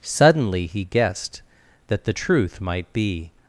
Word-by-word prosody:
Suddenly 130 Hz, -, +4 dB
he 95 Hz, +3 st, -6 dB
guessed 105 Hz, +1 st, -1 dB, 0.5 s
that -, -, -3 dB
the -, -, 0 dB
truth 90 Hz, +3 st, 0 dB
might 90 Hz, -1 st, -5 dB
be. 90 Hz, -7 st, -3 dB
95 Hz, 140 wpm, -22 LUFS, 90-110 Hz, 0.5 s, Suddenly